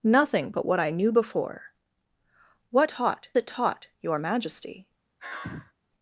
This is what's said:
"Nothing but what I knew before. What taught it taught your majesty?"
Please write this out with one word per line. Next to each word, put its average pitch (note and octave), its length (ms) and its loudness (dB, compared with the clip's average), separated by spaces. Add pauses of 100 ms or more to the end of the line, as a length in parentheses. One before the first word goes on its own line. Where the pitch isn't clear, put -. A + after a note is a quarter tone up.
"Nothing A3+ 480 4
but - 140 -4
what F3+ 140 2
I D#3 100 0
knew F3+ 220 2
before. - 600 -2 (960)
What C#4+ 220 4
taught - 480 -2
it A#3 100 2
taught - 420 -4 (140)
your D#3+ 160 -2
majesty?" F#3+ 720 -4 (1160)